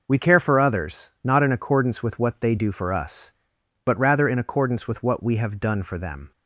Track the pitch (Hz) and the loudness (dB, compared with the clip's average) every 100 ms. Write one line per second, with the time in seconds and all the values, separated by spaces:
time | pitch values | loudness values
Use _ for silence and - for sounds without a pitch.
0 | - 135 175 175 - 135 139 104 78 - | 0 0 6 4 6 2 4 0 -4 -10
1 | - _ 127 139 143 123 - 139 127 113 | -20 _ 0 2 2 0 0 0 2 -2
2 | 117 - 120 - 117 110 107 95 90 95 | -6 -2 -4 0 -2 0 -2 -2 -4 -4
3 | 73 - - _ _ _ _ _ - 107 | -6 -12 -16 _ _ _ _ _ -2 2
4 | 135 143 143 123 - 143 131 120 - 113 | 4 4 2 0 -2 -2 0 -2 -4 -4
5 | 120 - 117 110 113 101 110 104 92 87 | -2 -2 -2 -2 -2 -2 -2 -2 -4 -8
6 | 87 69 71 _ | -8 -10 -16 _